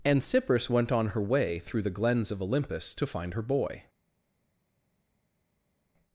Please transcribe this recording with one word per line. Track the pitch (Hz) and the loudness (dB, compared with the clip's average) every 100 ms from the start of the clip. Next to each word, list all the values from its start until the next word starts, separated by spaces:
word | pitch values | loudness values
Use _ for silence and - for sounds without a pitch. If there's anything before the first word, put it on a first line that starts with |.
And | 143 143 | 4 2
Cypris | - 254 254 123 - | 4 0 4 0 4
went | 120 120 | 2 2
on | 123 110 | 2 0
her | 110 | 0
way | 101 139 95 85 | 0 2 2 -2
through | - 113 | -2 -2
the | 101 | -2
glens | 92 113 123 110 | 0 2 2 0
of | 98 | -4
Olympus | 95 139 139 82 - | -2 -2 -2 -6 -6
to | - - | -6 -4
find | - 87 | -4 -6
her | 92 | -6
boy. | 113 139 104 - - _ _ _ _ _ _ _ _ _ _ _ _ _ _ _ _ _ _ _ _ _ _ | -2 -2 -2 -6 -16 _ _ _ _ _ _ _ _ _ _ _ _ _ _ _ _ _ _ _ _ _ _